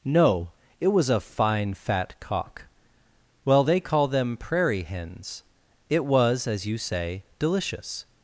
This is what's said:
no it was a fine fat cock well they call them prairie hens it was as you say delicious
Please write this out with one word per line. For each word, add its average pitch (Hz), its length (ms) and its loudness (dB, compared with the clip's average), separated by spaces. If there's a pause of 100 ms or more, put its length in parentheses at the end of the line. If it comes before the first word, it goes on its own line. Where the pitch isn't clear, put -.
no 131 460 4 (300)
it 170 80 0
was 185 240 2
a 113 80 2
fine 107 560 -2
fat - 440 -4
cock - 460 -6 (800)
well 135 180 6
they 147 200 2
call 147 260 0
them 127 300 -2
prairie 143 460 -2
hens 87 600 -10 (460)
it 151 160 0
was 123 420 2
as 104 180 -4
you 107 120 -2
say 87 480 -6 (120)
delicious - 680 -4 (180)